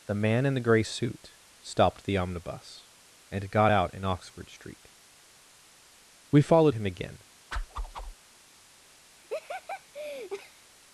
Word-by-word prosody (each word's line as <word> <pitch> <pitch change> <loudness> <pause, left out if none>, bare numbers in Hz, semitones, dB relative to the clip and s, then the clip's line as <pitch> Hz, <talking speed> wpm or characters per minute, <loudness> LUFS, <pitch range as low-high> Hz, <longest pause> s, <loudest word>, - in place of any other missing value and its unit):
The 105 - -2
man 110 +6 +2
in 135 - +1
the 130 - -1
grey 115 -2 +5
suit 110 - -6 0.2
stopped - - +1
the 100 0 0
omnibus, 90 -2 -8 0.4
and 100 0 -7
got 105 0 +5
out 100 -4 +3
in 95 - -10
Oxford 95 -1 -6
Street. - - -18 1.4
We 145 - +9
followed 155 -1 +6
him 110 -2 -6
again. 90 -2 -7
105 Hz, 105 wpm, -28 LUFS, 95-120 Hz, 1.4 s, We